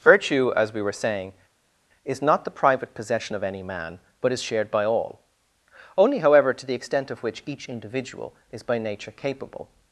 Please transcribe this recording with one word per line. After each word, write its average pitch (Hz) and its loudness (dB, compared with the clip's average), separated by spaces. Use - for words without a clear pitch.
Virtue, 151 6
as 110 2
we 110 -4
were 101 0
saying, 98 -4
is 135 -6
not 156 2
the - -6
private 131 0
possession 113 -6
of 101 -4
any 95 -6
man, 90 -10
but 127 0
is 123 -6
shared 107 -2
by 107 0
all, 107 -2
only 240 4
however 147 6
to 123 -8
the 131 -4
extent 135 -4
of 120 -10
which 113 -6
each 139 -10
individual 120 -10
is 113 -12
by 120 -2
nature 110 -8
capable. - -10